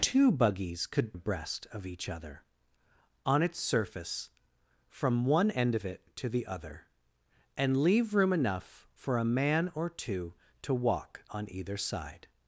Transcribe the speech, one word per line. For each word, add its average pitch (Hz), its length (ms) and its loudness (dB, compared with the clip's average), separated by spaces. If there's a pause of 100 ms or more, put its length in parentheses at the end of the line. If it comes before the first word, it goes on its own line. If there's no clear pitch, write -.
Two 269 300 6
buggies 98 560 0
could 117 260 -2
abreast 87 600 -6
of 98 120 -8
each 90 240 -8
other, 78 340 -10 (840)
on 143 180 4
its 170 160 -2
surface, - 680 -2 (580)
from 120 380 0
one 170 260 4
end 123 240 2
of 101 120 -2
it 92 160 -6 (160)
to 123 120 -4
the 120 160 -2
other, 80 380 -10 (760)
and 135 260 2
leave 208 300 2
room 190 200 4
enough 107 600 -2
for 127 240 -2
a 117 80 2
man 147 500 2
or 165 140 -2
two 90 440 -6 (280)
to - 120 -2
walk 120 580 -2
on 104 180 -6
either 95 280 -6
side. 80 520 -8 (180)